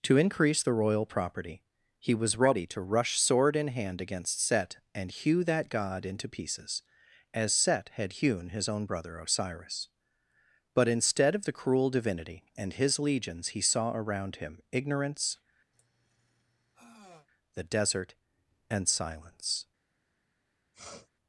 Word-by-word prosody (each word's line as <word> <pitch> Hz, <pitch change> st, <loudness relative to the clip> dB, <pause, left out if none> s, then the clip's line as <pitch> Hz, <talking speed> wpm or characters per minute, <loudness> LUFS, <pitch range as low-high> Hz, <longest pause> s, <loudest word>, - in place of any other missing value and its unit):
To 135 Hz, -, +6 dB
increase 155 Hz, -2 st, +4 dB
the 125 Hz, -, +2 dB
royal 110 Hz, -1 st, +2 dB
property 90 Hz, -4 st, -6 dB, 0.4 s
he 120 Hz, -, +1 dB
was 115 Hz, -1 st, +2 dB
ready 130 Hz, -6 st, +4 dB
to 100 Hz, -, -8 dB
rush 110 Hz, +6 st, +1 dB
sword 140 Hz, +4 st, +6 dB
in 150 Hz, -1 st, +1 dB
hand 100 Hz, -9 st, -5 dB
against 90 Hz, -1 st, -2 dB
Set -, -, +1 dB, 0.2 s
and 95 Hz, -3 st, -7 dB
hew 160 Hz, -, +2 dB
that 160 Hz, -3 st, 0 dB
god 95 Hz, -5 st, -4 dB
into 95 Hz, +1 st, -7 dB
pieces, -, -, -5 dB, 0.5 s
as 110 Hz, -2 st, +1 dB
Set -, -, +4 dB
had 95 Hz, -, -6 dB
hewn 95 Hz, -, 0 dB
his 100 Hz, +1 st, -2 dB
own 105 Hz, -1 st, -3 dB
brother 85 Hz, -3 st, -7 dB
Osiris. 80 Hz, -, -2 dB, 0.8 s
But 125 Hz, -1 st, +5 dB
instead 120 Hz, -, +4 dB
of 205 Hz, -1 st, -4 dB
the -, -, -2 dB
cruel 130 Hz, 0 st, +2 dB
divinity 110 Hz, -11 st, -3 dB
and 95 Hz, -3 st, -6 dB
his 135 Hz, 0 st, +3 dB
legions 130 Hz, -, -2 dB
he 105 Hz, -, -7 dB
saw 115 Hz, +4 st, +4 dB
around 100 Hz, -4 st, -5 dB
him 75 Hz, +3 st, -12 dB
ignorance, 140 Hz, +2 st, -1 dB, 2.2 s
the -, -, -8 dB
desert, 100 Hz, -1 st, 0 dB, 0.6 s
and 100 Hz, -4 st, -2 dB
silence. 80 Hz, -1 st, -1 dB
110 Hz, 130 wpm, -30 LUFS, 95-135 Hz, 2.2 s, To